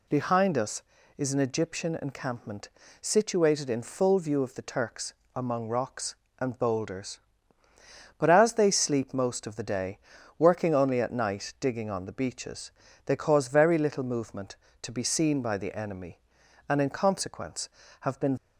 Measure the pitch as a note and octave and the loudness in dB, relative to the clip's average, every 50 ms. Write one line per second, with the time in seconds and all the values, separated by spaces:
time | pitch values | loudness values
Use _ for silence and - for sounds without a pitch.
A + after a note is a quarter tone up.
0 | _ _ D3+ C#3+ - - F#3 F#3 G3 G3 D#3+ B2+ G#2+ - - - _ _ _ _ | _ _ -2 0 2 2 4 4 4 4 2 0 -2 -2 -6 -12 _ _ _ _
1 | _ _ _ - C#3+ C3+ C#3 C#3+ C#3 B2 - D#3+ D#3+ - - - - E3+ D#3+ - | _ _ _ -6 -4 -2 0 0 0 0 0 -2 -2 -2 -4 -6 -4 -4 -4 -4
2 | - C#3+ - - - C3+ A#2+ A2+ - A#2 G#2 G2+ - - _ _ - - - _ | -6 -8 -10 -6 -6 -6 -6 -6 -8 -10 -10 -10 -12 -18 _ _ -20 -20 -20 _
3 | - - - G#3+ G#3 - - F3+ E3 D3+ D3+ D3 C#3+ C3 A2+ A#2 A#2 - - - | -8 2 2 2 2 2 0 4 4 4 4 2 -2 -4 -4 -4 -4 -10 -2 0
4 | F#3+ F#3+ F#3+ G3 E3 D#3 C#3+ C#3+ C3 A#2+ - - - - - C3+ A#2+ G#2 _ - | 4 4 4 2 2 0 0 0 0 -2 -4 -12 -12 -6 -4 -4 -4 -4 _ -12
5 | - - _ _ _ _ _ C3 B2+ B2 A#2+ A#2 A#2 A2 A#2 B2 C3+ - _ - | -12 -12 _ _ _ _ _ -6 -4 -4 -4 -4 -4 -2 -2 -2 -2 -4 _ -10
6 | - - - _ _ _ _ _ C3 C3 A2+ _ B2+ A#2+ A2+ A2 A2 F#2+ F#2 F#2+ | -10 -10 -10 _ _ _ _ _ -4 -4 -2 _ 0 0 2 0 -2 -6 -8 -10
7 | G#2 - - _ _ _ _ _ _ _ _ _ _ _ _ _ - - - - | -12 -14 -16 _ _ _ _ _ _ _ _ _ _ _ _ _ -20 -20 -20 -20
8 | - - _ _ D#3+ D3+ E3+ G3 A3+ A#3 - - G#3+ G3+ F#3+ - - - D3 C#3 | -20 -20 _ _ 4 6 8 8 8 6 4 4 4 4 4 2 0 2 0 0
9 | C3 - - C3 B2+ B2 A#2 - - A2+ G#2 A#2+ A2 A2+ G#2 F#2+ F#2+ F#2 G2+ _ | 0 -2 -2 -2 -2 -2 -2 -6 -10 -10 -10 -8 -6 -4 -2 -2 -2 -4 -6 _
10 | _ - - - - - _ _ D3+ E3+ F3 - - E3+ D#3 C3+ C#3 C3+ B2+ B2 | _ -20 -20 -20 -20 -20 _ _ 6 6 6 6 2 2 4 4 4 4 2 0
11 | A2+ - - B2 A#2 G#2 G2 G2+ - - - _ - C3+ A2+ A#2 A2 G#2+ G2+ F#2 | 0 -2 -2 -2 -2 -2 -2 -4 -8 -12 -8 _ -2 -2 -2 -2 -6 -6 -6 -6
12 | F#2 G2+ - - C3+ B2+ - - - - - - - - _ _ _ - - _ | -8 -10 -6 -4 -4 -4 -4 -8 -14 -12 -12 -14 -16 -18 _ _ _ -20 -20 _
13 | _ - C#3 - - - D3+ D3 C3+ B2 C#3 D3+ D3+ E3+ E3+ D#3 D3+ D3 - - | _ -4 -4 -2 2 4 4 4 2 4 4 6 6 6 4 2 0 0 -2 -4
14 | C3 B2 B2 A#2 A2 - - G#2 G2 - - _ _ _ _ _ - - A#2 B2+ | -6 -4 -4 -4 -6 -8 -10 -12 -12 -12 -16 _ _ _ _ _ -14 -10 -8 -6
15 | A#2+ - - - E3 D#3 D3 C#3 A#2+ A2+ G#2 G2 G#2 F#2+ - G#2 G#2+ G#2 G2 F#2 | -4 -2 0 2 2 2 2 2 0 -2 -2 -2 -4 -6 -6 -6 -8 -6 -8 -10
16 | F#2 E2+ - _ _ _ _ _ _ _ _ _ _ - C#3+ C#3+ C#3 C#3 - - | -12 -14 -16 _ _ _ _ _ _ _ _ _ _ 0 0 2 2 0 -2 2
17 | - G3 F#3+ - - - - - G2 D#2+ - - - - _ - - - - _ | 2 2 2 2 -6 -10 -8 -12 -12 -10 -10 -12 -12 -12 _ -20 -20 -20 -20 _
18 | - C#3 B2+ _ - C#3 C3+ A#2+ _ _ _ | -6 -6 -4 _ 0 0 0 -2 _ _ _